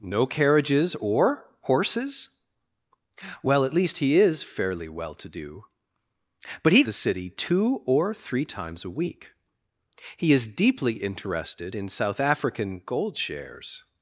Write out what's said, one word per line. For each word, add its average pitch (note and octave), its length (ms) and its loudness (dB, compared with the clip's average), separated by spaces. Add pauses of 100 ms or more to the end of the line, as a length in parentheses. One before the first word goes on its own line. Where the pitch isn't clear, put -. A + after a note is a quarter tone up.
"No G#2 240 0
carriages D3 680 2
or D3 520 2 (140)
horses?" A#3+ 680 0 (1120)
"Well, C#3 200 4
at C3 100 -2
least F3 260 0
he C#3+ 200 4
is F3 240 2
fairly F2+ 460 -4
well D#2+ 260 -8
to - 140 -14
do. D#2 360 -12 (960)
But D#3+ 100 6
he C4 100 8
the A2+ 100 0
City F#2 360 -2
two G#3 560 0
or D#3+ 300 2
three C3+ 320 -4
times E2 380 -10
a F#2 60 -8
week. D#3 440 -8 (840)
He D#3+ 160 4
is B2+ 140 6
deeply B2+ 480 2
interested F#2+ 800 -4
in G2+ 140 -4
South G2+ 320 -2
African A#2 680 0
gold F3 320 -4
shares." - 680 -8 (180)